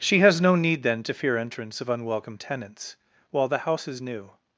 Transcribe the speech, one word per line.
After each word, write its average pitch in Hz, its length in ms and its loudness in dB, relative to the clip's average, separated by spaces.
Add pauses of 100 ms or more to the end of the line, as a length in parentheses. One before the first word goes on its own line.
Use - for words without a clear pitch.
She - 180 2
has 180 200 6
no 185 140 6
need 165 260 0
then 117 220 0
to 123 100 -6
fear 127 240 0
entrance 113 420 -8
of 123 80 -8
unwelcome 113 520 -4
tenants - 560 -10 (340)
while 135 180 0
the 135 120 -2
house - 280 -2
is 127 140 -10
new. 113 320 -10 (260)